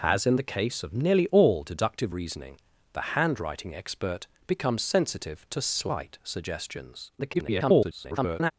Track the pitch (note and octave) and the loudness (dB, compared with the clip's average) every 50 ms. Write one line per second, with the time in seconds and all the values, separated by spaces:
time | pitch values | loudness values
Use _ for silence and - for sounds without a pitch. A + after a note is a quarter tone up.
0 | - D#2+ F#2 G2+ - B2+ B2+ C3+ C3 - - G2+ G2+ A#2+ - - - D2+ D#2+ A#2 | 4 2 2 4 4 4 2 2 0 -2 -2 -2 -2 -2 -2 -6 -8 -6 -4 0
1 | D3 F3+ G3 F#3+ F3 - - G3+ F#3+ C3 F#2+ D#2 D2 - - - A2 G#2+ - - | 2 4 4 4 4 6 8 8 8 8 6 2 -2 -6 -2 0 0 -2 0 -2
2 | - F#2+ F2 F2+ F2 D#2+ - D2+ C2+ C2+ C#2 - _ _ _ _ _ _ - C#2 | -4 -4 -2 -6 -6 -6 -8 -10 -12 -14 -16 -18 _ _ _ _ _ _ -8 -8
3 | - - - C#3 D#3+ E3 C#3+ - E2+ D#2 D2 - - F2 D#2 E2 - - - _ | -6 -2 0 2 2 2 0 -2 -4 -6 -6 -6 -8 -10 -10 -10 -10 -10 -8 _
4 | F#2+ F#2 F2 F2 - _ _ _ _ - F#3 - - B2+ A#2 G#2+ - - - F#3+ | -4 -4 -4 -6 -8 _ _ _ _ -4 -4 0 0 -2 0 0 -2 2 2 2
5 | D#3+ - - - - D#2+ D#2 - - _ - C#3+ - - - - - F#2+ - D#2+ | 2 2 -4 -8 -8 -10 -10 -10 -12 _ -6 -4 -2 -2 -2 -2 -2 -2 -4 -4
6 | - - - - _ - - F#2+ D#2+ F#2 E2 D#2 - - - - C2 B1+ B1+ - | -6 -10 -16 -16 _ -8 -8 -6 -6 -6 -6 -6 -8 -10 -10 -12 -12 -12 -16 -16
7 | - - _ - C#3 - - F3 - - G#2+ F#2 - - G3 C#3+ G2+ E2+ - - | -18 -18 _ -8 -8 -2 -2 -2 -2 0 0 0 4 4 6 4 4 2 -4 -10
8 | - - - - B2+ - E2 - E3 E3 _ | -10 -6 -2 0 0 0 0 0 0 0 _